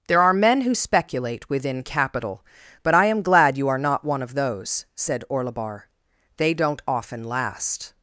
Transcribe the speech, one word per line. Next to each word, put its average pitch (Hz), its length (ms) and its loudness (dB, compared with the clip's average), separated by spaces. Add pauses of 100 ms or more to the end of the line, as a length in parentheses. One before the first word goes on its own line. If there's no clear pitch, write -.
"There 175 140 4
are 180 120 6
men 220 280 4
who 247 140 0
speculate 127 720 -2
within 131 340 -4
capital; 127 600 -4 (400)
but 165 120 2
I 190 120 6
am 220 140 0
glad 165 360 6
you 139 120 0
are 131 100 0
not 143 260 0
one 139 180 -4
of 123 120 -10
those," 123 500 -4 (100)
said 123 340 -4
Orlebar. 117 600 -6 (480)
"They 160 160 0
don't 151 340 -2
often 117 380 -6
last." 117 680 -6 (100)